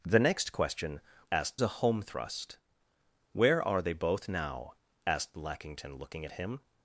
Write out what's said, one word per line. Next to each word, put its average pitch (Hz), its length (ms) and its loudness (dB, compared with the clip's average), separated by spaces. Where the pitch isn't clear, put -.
The 104 160 6
next 156 320 4
question 73 480 -2
asked 78 300 0
a 117 240 0
home 117 160 2
thrust. - 580 -10
"Where 127 280 6
are 95 200 2
they 85 100 0
both 85 380 0
now?" 73 420 -4
asked 76 300 -2
Lackington, 76 600 -10
looking 76 280 -10
at - 160 -10
him. 110 220 -6